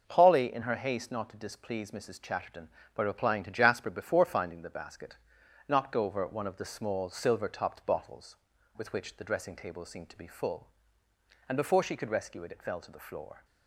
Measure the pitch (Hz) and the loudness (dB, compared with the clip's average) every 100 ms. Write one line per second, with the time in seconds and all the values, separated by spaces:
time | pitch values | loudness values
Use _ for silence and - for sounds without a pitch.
0 | _ - 180 156 123 117 117 107 131 120 | _ 8 10 10 2 -2 -4 -2 -2 -4
1 | - 120 110 104 104 - - 113 104 107 | -4 -6 -6 -10 -12 -12 -8 -6 -6 -10
2 | - 92 - 95 - 87 80 - - - | -12 -16 -6 -6 -6 -16 -16 -20 -10 -2
3 | 104 - 120 107 101 98 120 120 110 95 | -2 0 0 0 -4 6 6 6 -4 -8
4 | - 170 180 107 90 85 85 76 76 - | 2 4 6 2 -2 -6 -10 -10 -12 -14
5 | - - _ _ _ - - 143 135 123 | -16 -18 _ _ _ -20 0 0 2 0
6 | 101 101 92 107 101 92 98 - 107 95 | 0 -2 -4 -4 -6 -6 -10 -6 -4 -2
7 | 92 - 127 113 101 - 92 - - 85 | -4 0 2 2 0 -2 -4 -4 0 0
8 | - - - - _ _ _ - 110 101 | -2 -20 -20 -20 _ _ _ -12 -6 -6
9 | - - 101 98 - 87 92 85 85 92 | -8 -14 -4 -4 -4 -10 -10 -10 -12 -14
10 | 85 - 85 - 110 80 - _ _ _ | -16 -16 -18 -6 -6 -6 -12 _ _ _
11 | _ _ _ _ - 135 139 190 - 151 | _ _ _ _ -4 -4 4 4 4 -6
12 | 120 107 - 98 85 92 - 87 - - | -2 -2 -2 -12 -12 -10 -8 -8 -10 -18
13 | - 80 - - _ _ | -12 -12 -12 -18 _ _